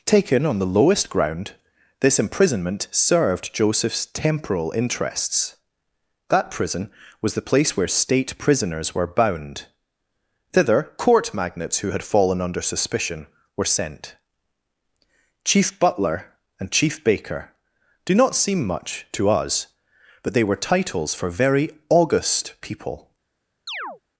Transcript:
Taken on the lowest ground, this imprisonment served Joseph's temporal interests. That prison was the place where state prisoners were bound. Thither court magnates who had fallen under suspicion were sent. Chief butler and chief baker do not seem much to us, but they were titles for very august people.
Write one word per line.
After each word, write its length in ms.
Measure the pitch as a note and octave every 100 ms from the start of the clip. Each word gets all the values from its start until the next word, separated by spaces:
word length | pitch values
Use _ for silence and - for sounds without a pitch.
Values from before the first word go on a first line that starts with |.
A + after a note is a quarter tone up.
Taken 400 | - G#3 F#3+ B2+
on 140 | D3+ G#2
the 60 |
lowest 440 | F#2 F#2+ C#3+ G3 -
ground, 440 | F#2 D2+ D#2+ G2+ - _ _ _ _
this 200 | C3+ C3+
imprisonment 680 | G#2+ - G3 A2 F2 G2 -
served 600 | - - F3 B2 F2+ -
Joseph's 540 | - G#2+ A2 A2+ - -
temporal 640 | - D#3 D3+ - F#2 D#2+
interests. 880 | A2+ A#2+ - C#2 - - - - - _ _ _ _ _ _ _
That 220 | F3+ -
prison 380 | - F2+ F2 G#2 _ - _
was 120 | A2
the 80 | -
place 360 | - C3+ D3+ -
where 100 | F2
state 500 | - - C3 C3 -
prisoners 580 | - C3+ G2+ D#2+ D#2+
were 120 | F#2 E2+
bound. 600 | G2+ A2+ E2 D2 C#2 - _ _ _ _ _ _ _ _
Thither 380 | F#3 C3+ A2+ D3+ -
court 360 | - A3+ -
magnates 460 | G#2 F2+ E2+ E2 -
who 120 | G2+
had 120 | -
fallen 380 | - G#2+ F#2 F2+
under 200 | F2+ F2
suspicion 680 | - F2 - A2+ - E2 D2 _ _
were 100 | -
sent. 500 | G2 - E2 D2 - - _ _ _ _ _ _ _ _ _ _ _ _
Chief 340 | - G3 F#3 -
butler 540 | F3 - F#2 E2 - _ _ _
and 120 | F#2
chief 320 | - D#3 -
baker 480 | A2+ F#2+ - D2 - _ _ _ _ _
do 100 | -
not 200 | G3 C4
seem 300 | - - F#3+
much 400 | G#2+ E2+ - - -
to 160 | - G2
us, 380 | G2 C#2+ - - _ _ _ _ _
but 100 | -
they 100 | A2
were 120 | G#2
titles 580 | G2 - F#3 F#3 F#2 D2+
for 160 | - F2+
very 400 | F2 C3+ C#3 D#3+ - _
august 680 | E3 E3 - - - - -
people. 500 | - - - - _ _ _ _ _ _ - E5 G5+ C5 _